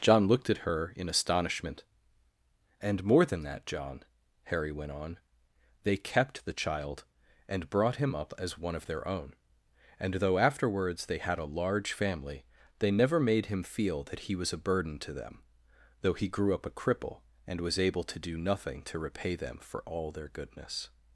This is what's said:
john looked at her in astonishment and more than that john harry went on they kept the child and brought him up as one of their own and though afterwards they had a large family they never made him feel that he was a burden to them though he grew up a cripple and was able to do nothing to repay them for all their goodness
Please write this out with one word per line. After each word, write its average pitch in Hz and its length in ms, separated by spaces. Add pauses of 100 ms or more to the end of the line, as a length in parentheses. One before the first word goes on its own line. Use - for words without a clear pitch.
john 107 260
looked 117 220
at - 160
her 82 320
in 87 100
astonishment 85 760 (960)
and 101 220
more 123 200
than 92 200
that 69 240
john 69 340 (440)
harry 78 260
went 73 200
on 76 280 (640)
they 101 120
kept - 480
the - 100
child 73 520 (420)
and 95 220
brought 110 280
him 135 180
up 76 220
as 90 200
one 85 160
of 80 140
their 80 200
own 80 280 (640)
and 95 160
though 95 240
afterwards 98 680
they 80 140
had 87 180
a 76 180
large 95 380
family 73 520 (340)
they 101 120
never 131 280
made 110 260
him 95 160
feel 87 440
that - 160
he 98 140
was 90 160
a 80 120
burden 85 360
to - 140
them 60 300 (580)
though 92 140
he 104 120
grew 98 280
up - 100
a 87 60
cripple - 500 (240)
and 87 160
was 85 160
able 92 260
to - 160
do 82 200
nothing 87 420
to - 160
repay 80 380
them 73 240
for - 240
all 82 280
their 78 180
goodness - 600 (260)